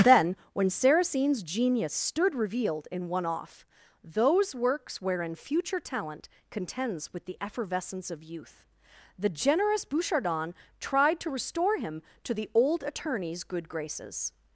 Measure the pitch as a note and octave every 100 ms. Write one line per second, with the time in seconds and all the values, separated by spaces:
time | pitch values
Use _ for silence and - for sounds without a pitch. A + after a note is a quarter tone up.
0 | A#3+ B3 E3 F#3 _ - F#3+ - B3+ D#4+
1 | F4 C4 C#4 C4 D#3+ F#3 B3 B3 D#3 -
2 | - - E4+ C#4 G#3 A3+ G#3+ D#3 - F3+
3 | F3+ F3+ E3+ E3 - - _ _ _ _
4 | E3 G#3 B3 F4+ G4 B3+ A#3+ D4 - -
5 | F#3 F3+ E3+ E3 - D#4 - F#4 - A#3+
6 | D#3+ D3+ - _ _ G#3 F3+ - C4 E3
7 | - F3+ - - G#3 - F#3+ F3+ - F#3
8 | - D#3 D#3+ E3 - _ _ _ _ -
9 | - - G3 D#3 C4+ E4 G#4 G#4+ - D4
10 | F4 D4+ F#3+ D#3+ D#3+ - - _ - C4+
11 | C#4+ E4+ E4 C4+ - E4+ F#4 G#4+ F#3+ D#3
12 | _ _ - G#3+ G#3+ A3+ C4+ E4 C#4+ -
13 | D#4+ A#3+ E3+ F3 - F3 D#3+ D#3+ D#3 -
14 | - - - _ _